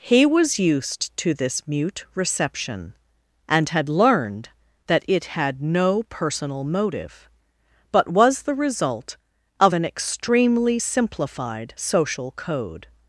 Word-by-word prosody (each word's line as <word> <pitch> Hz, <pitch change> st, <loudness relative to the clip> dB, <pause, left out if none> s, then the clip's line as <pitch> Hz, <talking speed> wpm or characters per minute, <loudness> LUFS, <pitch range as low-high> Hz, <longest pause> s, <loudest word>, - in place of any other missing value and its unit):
He 250 Hz, +3 st, +7 dB
was 320 Hz, 0 st, +3 dB
used 160 Hz, -9 st, -1 dB
to 165 Hz, -4 st, 0 dB
this 130 Hz, +3 st, -3 dB
mute 150 Hz, +6 st, -4 dB
reception, 155 Hz, -, -3 dB, 0.5 s
and 155 Hz, -1 st, +3 dB
had 155 Hz, -3 st, 0 dB
learned 150 Hz, -, +2 dB, 0.4 s
that -, -, +2 dB
it 180 Hz, -2 st, -1 dB
had 140 Hz, -3 st, -2 dB
no 180 Hz, +7 st, +1 dB
personal 145 Hz, -4 st, -4 dB
motive, 200 Hz, -, -4 dB, 0.6 s
but -, -, +4 dB
was 235 Hz, +9 st, +5 dB
the 290 Hz, -, -3 dB
result 170 Hz, -, -3 dB, 0.4 s
of 195 Hz, -2 st, +7 dB
an 170 Hz, -1 st, 0 dB
extremely 235 Hz, +5 st, +1 dB
simplified 140 Hz, -, -3 dB
social 130 Hz, -4 st, -1 dB
code. 125 Hz, -, -8 dB
165 Hz, 120 wpm, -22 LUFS, 140-230 Hz, 0.6 s, He